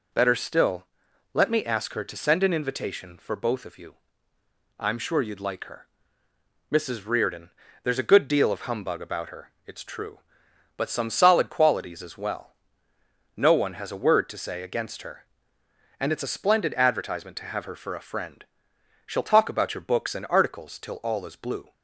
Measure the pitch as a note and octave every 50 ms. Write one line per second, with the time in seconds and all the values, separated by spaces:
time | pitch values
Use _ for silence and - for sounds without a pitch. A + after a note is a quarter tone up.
0 | _ _ _ A2+ B2 B2 B2 A#2 - - - E3 D3+ G#2 F#2 F2 - _ _ _
1 | _ _ _ _ _ _ _ C3+ F#3+ - A3+ A3+ - A#2+ A2+ A2 - - - A2+
2 | G2+ - - - - D3 D#3 F#3 G3 F#3+ F3+ D#3 D3 C3+ C3 - B2 G2+ F#2 -
3 | - F2+ F2 E2+ _ - A2 G2+ G#2+ A#2 B2+ B2+ - F2+ - - F2 D#2+ - _
4 | _ _ _ _ _ _ _ _ _ _ _ _ _ _ _ - - G#2+ A2+ A#2
5 | - - E3 D3+ B2 G#2+ G#2 F#2+ G2 G2 F#2+ - - - F#2 - - _ _ _
6 | _ _ _ _ _ _ _ _ _ _ _ _ _ _ C#3 D3+ - - B2 G#2+
7 | F#2+ G#2 A#2+ A#2 G#2+ F#2+ F2 E2+ E2+ - _ _ - - - _ _ B2+ B2 B2+
8 | A#2 - F#3+ G3 D3+ B2 D3 C#3+ C3+ A2 G2+ - - - A#2 A2 F#2+ F#2 F2 E2
9 | E2+ E2 F2+ E2+ E2+ - - D#2+ D2+ _ _ _ _ - - - - - - -
10 | G2 E2 - - _ _ _ _ _ _ _ _ _ _ _ - A2+ - - -
11 | A2+ A2+ - - F3+ F3+ F3+ D#3+ A#2+ - - - D#3 D#3 B2 F#2+ F2+ F2+ E2+ -
12 | F2 E2+ - - G2+ G#2 F#2+ - - _ _ _ _ _ _ _ _ _ _ _
13 | _ _ _ _ _ _ _ - B2 D#3 E3+ C3+ G#2 F#2+ F#2 G2 G#2 F#2+ G#2 G2
14 | A2+ D3+ D#3+ A#2 F#2+ - - G2+ - G#2 F2+ F2+ F#2 F2+ - A#2 A2+ A2 - -
15 | - E2+ D2 - _ _ _ _ _ _ _ _ _ _ _ _ _ _ _ _
16 | - D3 D3+ - - B2+ - - - F#3+ G#3+ A3 F3+ D3+ A#2+ B2+ B2+ B2+ A#2 G#2+
17 | - - F#2 F2 E2 F#2 F2 - - - A2 G#2 F#2+ G2 F2 - - G2 F2+ F2
18 | - - - G#2+ F2+ E2 D2 - - _ _ _ _ _ _ _ _ _ _ _
19 | _ - - C3 - - G#3+ G#3+ G#3+ - - A#2 G2+ - - - - - B2 A#2
20 | - - - F#2+ G2+ - - F#3+ E3+ - - - D#2+ D#2 - - - - G2 -
21 | - A2+ A2+ G2+ F2+ E2+ - _ - B2 A#2+ F2 - - _ _